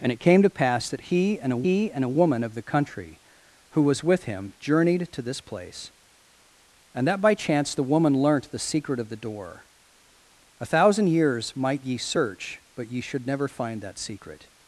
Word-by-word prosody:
"And 125 - +1
it 115 - -7
came 175 +7 +7
to 200 - +6
pass 125 -7 0
that 135 -4 -10
he 190 +4 +1
and 130 -2 -2
a 120 +7 -2
he 200 +4 +1
and 135 -2 -2
a 130 +6 -2
woman 150 -10 +3
of 115 -1 -8
the 115 - -9
country 105 - -4 0.5
who 155 - +2
was 145 0 +2
with 180 +2 +3
him 100 -3 -9
journeyed 170 +3 +2
to 135 - -7
this 130 +2 -7
place, 105 -8 -13 1.0
and 125 +4 -1
that 195 +2 0
by 215 0 +6
chance 145 -7 -1
the 145 - -1
woman 150 +1 +3
learnt 145 0 +2
the - - -8
secret 145 -5 -2
of 115 - -6
the 115 - -11
door, 110 -2 -12 0.9
a - - -8
thousand 205 +4 +5
years 140 -10 +1
might 130 +1 -2
ye 130 -1 -4
search, 120 - -3
but 120 -3 -10
ye 125 +1 -7
should 125 +1 -7
never 140 +1 -2
find 115 -6 -8
that 95 -2 -13
secret. - - -12
135 Hz, 200 wpm, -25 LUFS, 120-165 Hz, 1.0 s, came